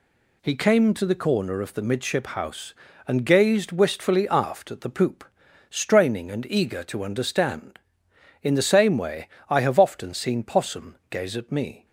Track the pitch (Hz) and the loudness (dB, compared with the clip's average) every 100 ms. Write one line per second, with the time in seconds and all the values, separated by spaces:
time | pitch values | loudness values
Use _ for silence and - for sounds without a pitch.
0 | _ _ _ _ - 135 208 226 220 190 | _ _ _ _ -6 0 2 4 4 2
1 | 185 180 160 117 95 95 101 - 107 131 | -2 0 0 0 0 -4 -4 -4 -2 -2
2 | - 139 - - 80 - - _ - - | -2 -4 -4 -8 -8 -10 -18 _ -20 -16
3 | - 127 120 175 214 220 170 170 196 - | -4 -4 4 4 4 0 -2 0 0 0
4 | - 185 202 156 87 - - - 123 - | 0 0 2 0 -2 -8 -14 -10 -10 0
5 | 180 - - _ _ _ _ - - 214 | 0 0 -20 _ _ _ _ -8 4 4
6 | 160 101 87 104 127 104 143 95 90 110 | 4 -2 -6 -10 -2 0 0 -4 -8 -8
7 | 98 101 120 - 160 80 - - _ _ | -6 -4 -2 0 -2 -4 -14 -20 _ _
8 | _ _ - _ 143 139 - 196 214 139 | _ _ -20 _ 0 0 4 4 4 2
9 | 82 78 - - _ 143 131 131 190 - | -4 -8 -14 -20 _ 0 4 4 4 2
10 | 92 87 - 120 117 190 - 87 82 - | -12 -8 -4 -4 0 -2 -2 -12 -14 -20
11 | _ 92 92 113 117 143 104 - _ | _ -8 -6 -8 -6 -6 -6 -10 _